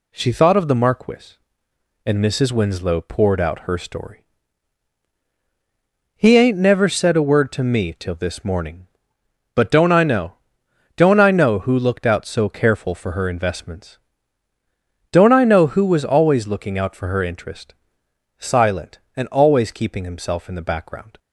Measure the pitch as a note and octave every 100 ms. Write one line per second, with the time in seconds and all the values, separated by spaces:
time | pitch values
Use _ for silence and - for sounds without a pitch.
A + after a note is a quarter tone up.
0 | _ - B2+ A2+ E3 G3 D#3+ B2 B2 B2
1 | - - - _ _ _ _ _ _ _
2 | - G#2 G#2 - C3+ A#2+ G2+ F#2 F2+ E2+
3 | - - G#2 F#2+ E2 - - F2 - -
4 | - G#2+ _ _ _ _ _ _ _ _
5 | _ _ _ _ _ _ _ _ _ _
6 | _ _ G#3+ A#3 B3 F3+ F#3+ F#3+ G3 -
7 | F3 E3 C#3+ D3 C3+ - B2 A#2+ F2 -
8 | - E2+ F2+ - G2+ F#2 E2+ F2 F#2 _
9 | _ _ _ _ _ - A2+ D3+ F3 E3+
10 | D#3+ A2 F2 _ _ _ _ _ _ -
11 | F3 G#3 G3 F#3 C#3 G2+ - B2+ B2 A#2
12 | A#2+ G#2+ - - G#2 - A#2 G#2 - F2
13 | F#2 F2 F#2 F2+ F2+ - - E2 - _
14 | _ _ _ _ _ _ _ _ _ _
15 | _ E3 G#3+ C4 A#3+ G3+ D3+ G3 G3 E3
16 | C3 C#3+ D#3+ C3+ G#2 G#2 G#2 F#2+ F#2+ -
17 | F2 F#2+ F2+ F2 - E2+ - _ _ _
18 | _ _ _ _ - C3 A2 F#2 - -
19 | _ - B2 C3+ D3+ C#3 A2 - A2 G2+
20 | F2+ F2 - F2 - F2+ E2 E2 - -
21 | A2 _ _